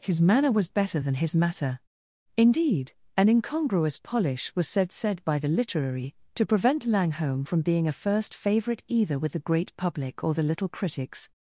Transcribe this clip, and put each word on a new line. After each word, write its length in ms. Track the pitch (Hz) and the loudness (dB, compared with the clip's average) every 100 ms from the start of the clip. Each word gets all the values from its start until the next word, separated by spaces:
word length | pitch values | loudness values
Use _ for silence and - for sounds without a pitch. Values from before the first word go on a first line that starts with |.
His 160 | - 165 | -2 2
manner 320 | 170 240 285 | 4 4 4
was 200 | 214 185 | 2 0
better 280 | 208 196 156 | -2 0 -2
than 180 | 139 131 | -2 -2
his 200 | 160 165 | 0 0
matter; 420 | 170 - 139 127 _ _ _ _ _ - | 0 -2 -4 -4 _ _ _ _ _ 2
indeed, 560 | 233 240 330 165 131 _ - - | 4 4 2 0 -4 _ -6 2
an 100 | 202 | 4
incongruous 720 | 233 - 311 294 190 156 - | 4 0 -2 0 0 0 -2
polish 480 | - 240 160 131 - - | -4 -2 0 -2 -4 -2
was 100 | 165 | 0
said 260 | 202 185 | 0 0
said 300 | - 214 180 - | -2 -4 -2 -2
by 120 | 147 | -2
the 100 | 147 | 0
literary 680 | 175 240 160 135 127 127 _ - - | -2 0 -2 -2 -4 -8 _ -16 -4
to 100 | 214 | 0
prevent 400 | 214 233 294 240 | 4 2 0 0
Langholm 580 | 208 175 151 147 135 | 2 0 0 -2 -2
from 200 | 139 170 | 0 0
being 260 | 156 170 160 | 2 0 0
a 40 | |
first 400 | - 202 208 214 | -2 -2 -2 -2
favorite 520 | - 202 214 226 233 _ | -4 -2 0 -2 -6 _
either 320 | 233 180 139 | 0 0 0
with 140 | 151 | -2
the 120 | 165 | -4
great 320 | 156 165 - - | -2 -2 -2 -4
public 460 | 180 151 131 - | -4 -4 -8 -4
or 120 | 165 | -2
the 80 | 156 | 0
little 260 | 151 160 190 | 0 -2 -4
critics. 640 | - 175 - 131 - - _ _ | -4 -6 -4 -8 -10 -14 _ _